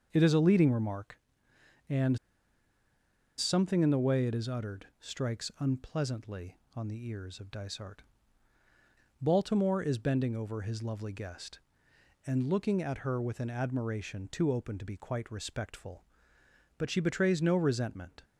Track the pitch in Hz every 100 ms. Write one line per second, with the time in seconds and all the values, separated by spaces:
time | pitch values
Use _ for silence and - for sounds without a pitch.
0 | _ 160 160 156 165 202 151 117 110 98
1 | - - _ _ _ _ _ _ - 139
2 | 131 123 _ _ _ _ _ _ _ _
3 | _ _ _ - - 180 185 180 156 139
4 | 131 131 123 117 117 123 107 98 - _
5 | - - 127 117 - - 139 131 - 160
6 | 135 113 110 98 87 _ _ 120 107 110
7 | 120 104 92 92 98 107 101 - 98 101
8 | - _ _ _ _ _ _ _ _ _
9 | _ _ 127 180 196 214 190 190 151 123
10 | 139 135 127 113 107 110 101 113 113 107
11 | 107 101 95 87 - - _ _ _ _
12 | _ _ - 131 127 196 214 196 151 135
13 | 135 127 120 - 120 120 131 127 113 110
14 | - 101 95 - 160 123 120 101 90 98
15 | - 120 113 107 - - 104 - 95 90
16 | _ _ _ _ _ _ _ _ 156 185
17 | 165 - 190 175 165 180 156 120 117 95
18 | 90 - _